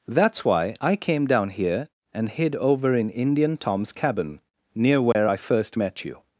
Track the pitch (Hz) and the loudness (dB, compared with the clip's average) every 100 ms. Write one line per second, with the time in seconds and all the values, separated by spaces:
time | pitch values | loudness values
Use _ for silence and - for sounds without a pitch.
0 | - 127 214 - 123 87 87 110 147 202 | -2 2 2 0 0 2 0 -2 -2 -2
1 | - 151 139 123 98 95 90 92 147 _ | -2 -2 2 2 0 -2 -2 -2 -4 _
2 | _ 104 113 - 160 139 135 135 131 123 | _ -6 -6 -2 -4 0 0 2 2 0
3 | 110 120 131 143 151 160 - 98 104 - | 0 -2 0 2 0 0 -2 -4 -4 -2
4 | 147 101 78 73 _ _ _ 113 123 139 | -2 -2 -6 -10 _ _ _ 0 2 4
5 | 120 107 107 98 - 117 107 113 98 - | 4 4 2 0 0 0 0 -4 -4 -6
6 | 71 - _ | -14 -14 _